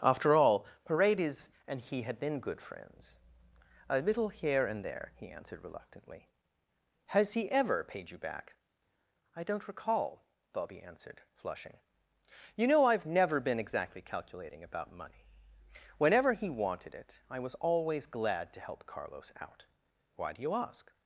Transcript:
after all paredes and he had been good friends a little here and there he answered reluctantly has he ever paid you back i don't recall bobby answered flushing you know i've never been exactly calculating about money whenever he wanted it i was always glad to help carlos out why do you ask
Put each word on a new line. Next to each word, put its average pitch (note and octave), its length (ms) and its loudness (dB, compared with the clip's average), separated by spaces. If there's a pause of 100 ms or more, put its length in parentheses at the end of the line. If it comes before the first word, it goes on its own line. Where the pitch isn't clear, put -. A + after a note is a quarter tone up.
after C3 300 6
all B2 320 6 (200)
paredes F3 640 2 (180)
and C#3 120 -6
he B2 220 -4
had A2+ 180 -6
been D3 200 -2
good F#2 200 -4
friends - 600 -16 (680)
a C3+ 140 2
little G#3+ 280 2
here C#3 360 2
and G#2 180 -4
there - 320 -8
he F#2+ 140 -12
answered E2 340 -12
reluctantly - 640 -14 (800)
has G3+ 260 2
he A3+ 180 -2
ever D3+ 320 2
paid F#2 260 -10
you F2+ 80 -14
back D2+ 380 -10 (800)
i E3+ 80 -8
don't G#3 240 -4
recall G3 580 -2 (280)
bobby F2+ 280 -6
answered - 400 -16 (140)
flushing - 420 -10 (800)
you A3 100 2
know C#4+ 200 8
i've A3+ 200 4
never D#3+ 340 4
been B2 200 0
exactly G2 420 -2
calculating F2 640 -8
about E2+ 280 -8
money - 360 -16 (720)
whenever A#3 340 6
he G3 160 -4
wanted G2+ 460 -4
it - 340 -18
i C3 100 -6
was B2+ 160 -6
always D#3+ 520 0
glad G#2 460 -2
to F#2+ 60 -16
help - 280 -12
carlos D2 520 -12
out - 260 -14 (500)
why D#2 180 -6
do F2+ 80 -12
you D#3 140 -2
ask - 360 -6 (140)